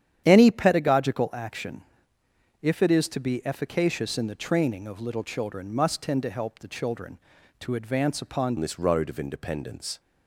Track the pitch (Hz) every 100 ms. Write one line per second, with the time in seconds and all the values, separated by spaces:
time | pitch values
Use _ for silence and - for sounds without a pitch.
0 | _ _ - 196 233 - 190 175 147 135
1 | 135 - 117 120 113 - - 78 _ _
2 | _ _ _ _ _ _ 151 160 180 165
3 | 151 139 127 123 143 - 139 - 175 -
4 | 113 - 110 104 - 170 147 95 104 98
5 | 117 113 107 - 107 98 95 117 160 -
6 | - 135 123 117 110 _ 101 - 127 117
7 | 87 87 _ _ _ _ - 120 110 131
8 | 143 - - - 127 110 78 - 87 82
9 | 73 73 69 71 - 76 - - - -
10 | _ _